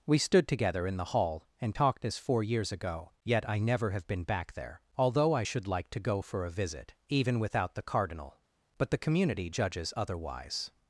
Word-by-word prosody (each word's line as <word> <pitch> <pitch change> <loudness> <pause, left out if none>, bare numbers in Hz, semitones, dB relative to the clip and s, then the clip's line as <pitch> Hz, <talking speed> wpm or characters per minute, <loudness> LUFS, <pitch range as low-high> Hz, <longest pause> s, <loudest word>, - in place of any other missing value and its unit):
We 150 0 +6
stood 185 +5 +6
together 95 - +1
in 95 0 -3
the 90 -1 -5
hall 80 -1 +1
and 110 -4 -3
talked 135 -1 +3
as 110 - -2
four 120 -5 +1
years 110 -3 0
ago. 90 -3 -6
Yet 115 -1 +2
I 105 0 0
never 115 0 +2
have 95 -4 -5
been 95 -3 -3
back - - -3
there, - - -11 0.2
although 150 +5 +5
I 125 -8 +2
should 100 - -3
like 90 -3 -2
to - - -5
go 100 -1 0
for 95 -1 -4
a 85 - -5
visit, 85 -3 -5
even 125 -4 +2
without 100 -4 -1
the - - -5
Cardinal; 75 -5 -2 0.4
but - - 0
the - - +1
community 155 - +2
judges 85 0 -2
otherwise. 90 -6 -4
105 Hz, 205 wpm, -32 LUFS, 90-125 Hz, 0.4 s, We